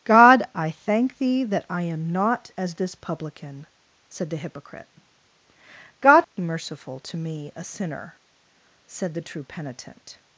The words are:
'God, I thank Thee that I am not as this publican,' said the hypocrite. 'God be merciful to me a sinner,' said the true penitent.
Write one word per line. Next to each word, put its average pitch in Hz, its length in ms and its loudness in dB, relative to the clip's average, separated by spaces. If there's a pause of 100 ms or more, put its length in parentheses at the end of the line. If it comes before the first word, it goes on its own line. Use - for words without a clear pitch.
'God, 240 400 10 (120)
I 160 160 -2
thank 226 460 -2
Thee 254 260 0
that 202 260 -4
I 175 140 -4
am 165 280 -4
not 202 460 0
as 180 180 -6
this 185 200 -4
publican,' 147 720 -12 (420)
said 160 220 -8
the 160 60 -6
hypocrite. - 520 -14 (1120)
'God 302 240 6 (120)
be 190 60 -6
merciful 165 580 -8
to - 160 -12
me 156 400 -10
a 180 80 -12
sinner,' 160 500 -10 (720)
said 175 260 -8
the 165 80 -6
true 160 220 -12
penitent. - 760 -14 (180)